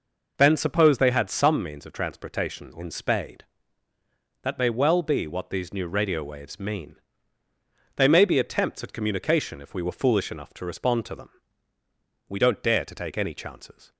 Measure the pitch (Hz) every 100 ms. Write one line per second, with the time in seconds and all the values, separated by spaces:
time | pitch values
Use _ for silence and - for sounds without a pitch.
0 | _ _ _ - 143 156 147 170 156 135
1 | 127 123 107 - 147 151 85 73 - -
2 | 85 - - - 85 - 67 82 87 -
3 | - 110 76 - - _ _ _ _ _
4 | _ _ _ _ 135 139 123 113 143 180
5 | 156 135 80 87 - 95 87 95 87 98
6 | 104 82 73 71 73 - 98 104 73 -
7 | _ _ _ _ _ _ _ _ _ -
8 | 135 165 196 143 123 - 180 - - -
9 | 107 95 - 165 - 73 71 95 87 -
10 | 131 107 - 78 71 - 87 - 127 120
11 | - - - _ _ _ _ _ _ _
12 | _ _ _ 98 123 110 117 107 - -
13 | 101 - 95 76 78 62 - - -